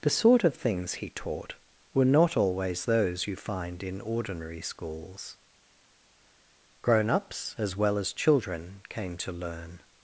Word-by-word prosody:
The 150 - +3
sort 235 - +7
of 170 -6 +4
things 90 -7 -2
he - - -7
taught - - -7 0.4
were 135 -1 +4
not 155 +6 +6
always 95 -2 0
those 100 -6 +2
you 100 -2 -4
find 90 -3 -6
in 95 0 -6
ordinary 90 -8 -5
schools. 85 +5 -8 1.5
Grown 110 -2 +4
ups 195 0 -2
as 100 -4 -2
well 105 0 +2
as 100 0 -2
children 95 - +1
came 90 -6 -7
to 95 - -4
learn. 85 0 -9
95 Hz, 145 wpm, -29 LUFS, 90-115 Hz, 1.5 s, sort